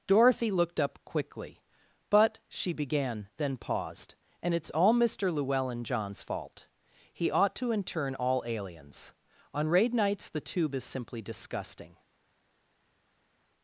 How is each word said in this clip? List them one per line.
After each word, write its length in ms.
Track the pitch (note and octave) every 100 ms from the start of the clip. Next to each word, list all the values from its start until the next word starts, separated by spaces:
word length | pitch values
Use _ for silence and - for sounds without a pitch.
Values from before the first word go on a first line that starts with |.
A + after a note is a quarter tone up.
| -
Dorothy 420 | G3+ A#3+ B3 A3+
looked 300 | F#3+ E3+ -
up 200 | C#3+ -
quickly. 560 | - D#3 C#3 A2+ E2 - _ _ _ _ _
"But" 300 | G#3 A3 - _
she 240 | - F#3+
began, 560 | D3 C#3+ D3 C3+ A2 G2+ -
then 180 | C#3+ C3
paused. 580 | - G#2+ E2 E2+ - - _ _
"And 140 | F3
it's 160 | E3+ -
all 220 | D#3+ F#3+
Mister 380 | A#3+ A#3 - F#3+
Llewellyn 520 | D#3 C3+ C3+ C3 A#2+
John's 400 | A#2 A#2+ G2+ G2+
fault. 480 | - F#2 D2 - - _ _ _ _
He 180 | - E3+
ought 240 | E3 G3 -
to 180 | B3
intern 420 | G#3+ F#3 E3 C#3
all 300 | C3 B2+ B2+
aliens. 680 | A#2+ A2+ F#2+ E2 C#2+ - - _ _ _ _
On 140 | C#3+ D#3
raid 260 | F3 A#3
nights 340 | A#3 G3+ G3+ -
the 120 | D#3
Tube 340 | - F#3 D#3
is 80 | C3+
simply 400 | - C3 A#2+ A#2
disgusting." 760 | G#2+ A2 - G#2+ F#2+ - E2+ F2 _ _ _ _ _ _ _ _ _ _ _ _ _ _ _ _